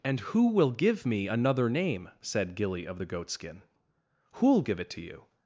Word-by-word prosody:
"And 135 -1 -1
who 230 - +3
will 190 - +4
give 205 - +1
me 105 -5 -1
another 120 +3 +2
name?" 135 - -2
said 90 -3 -3
Gilly 95 -3 -4
of 95 0 -9
the 95 - -6
Goatskin. 85 0 -8 0.7
"Who'll 250 -3 +5
give 105 - -3
it 90 0 -8
to - - -9
you? - - -14
120 Hz, 185 wpm, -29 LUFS, -, 0.7 s, Who'll